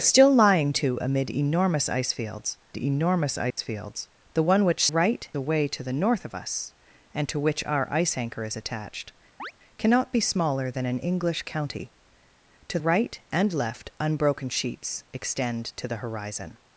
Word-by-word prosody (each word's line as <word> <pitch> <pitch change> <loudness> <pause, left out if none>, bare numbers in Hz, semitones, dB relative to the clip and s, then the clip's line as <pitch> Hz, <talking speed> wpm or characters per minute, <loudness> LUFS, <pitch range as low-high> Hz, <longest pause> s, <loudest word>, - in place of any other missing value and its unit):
Still 270 +1 +9
lying 195 - +6
to 135 -4 +1
amid 135 +1 -1
enormous 150 +2 +2
ice 130 0 0
fields 110 -2 -5 0.2
enormous 145 +2 +1
ice 125 0 -2
fields. 105 -2 -8 0.2
The 160 - +2
one 190 +5 +5
which 170 -3 +4
right 165 +9 +2
away 145 +2 0
to 135 - -6
the 130 0 -5
north 205 - +1
of - - -13
us, - - -4 0.4
and 150 0 -1
to 150 - -3
which 150 +1 0
our 145 -3 -1
ice 155 -2 +1
anchor 115 -2 -5
is 110 +1 -5
attached, 110 -1 -8 0.7
cannot 245 +3 +3
be 240 - +2
smaller 150 - +1
than 130 0 -4
an 125 0 -1
English 175 +2 -1
county. 150 -3 -6 0.8
To 175 - -1
right 170 +8 +1
and 190 +1 +2
left 120 -4 -4
unbroken 150 -3 0
sheets - - -3
extend 120 -3 -3
to 125 - -5
the 115 - -4
horizon. 105 -2 -7
145 Hz, 160 wpm, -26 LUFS, 125-170 Hz, 0.8 s, Still